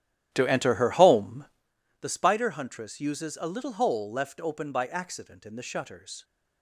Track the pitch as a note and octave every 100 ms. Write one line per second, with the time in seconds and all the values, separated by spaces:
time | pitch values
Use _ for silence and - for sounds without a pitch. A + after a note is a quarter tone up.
0 | _ _ _ - C3 C3 C3 G#2+ A#2+ -
1 | F3+ A#2 G2+ A#2+ - _ _ _ _ _
2 | C#3+ - F3 A3 A#3+ D3 B2+ - G#2+ -
3 | D3 C#3+ D#3+ - E3 G3+ C#4+ G3 A#3 A#2
4 | G#2 A#2+ C#3 - E3 D3+ D3+ B2+ B2+ F3
5 | F3+ - G#2 F#2 G#2+ A2+ - F3 C#3 F2+
6 | - - _ _ _ _